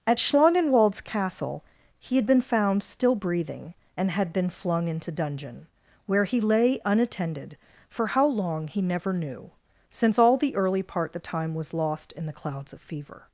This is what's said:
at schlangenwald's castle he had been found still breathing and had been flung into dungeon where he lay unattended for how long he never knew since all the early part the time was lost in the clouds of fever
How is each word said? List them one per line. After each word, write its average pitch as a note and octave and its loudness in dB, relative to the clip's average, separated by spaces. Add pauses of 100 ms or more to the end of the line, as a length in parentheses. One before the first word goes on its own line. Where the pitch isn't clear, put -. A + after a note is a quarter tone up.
at A#3 4
schlangenwald's C#4+ 4
castle E3 -4 (360)
he - -2
had A#3+ 4
been B3+ 6
found G3+ 2
still - 0
breathing E3+ -4 (220)
and F#3+ 0
had F3 -2
been F#3 0
flung E3+ -2
into D#3+ -4
dungeon C#3+ -8 (380)
where G3+ 2
he A#3 0
lay A3 2
unattended E3+ -2 (320)
for A3+ -4
how C4+ 2
long F3 -2
he G3+ -4
never F3+ -2
knew D#3 -6 (400)
since A3+ 2
all A#3+ 6
the C#4 -2
early F#3+ 0
part E3+ -4
the F3+ -8
time D#3+ -6
was D#3+ -8
lost D#3 -4
in E3 -8
the D3+ -8
clouds C#3 -10
of - -16
fever - -12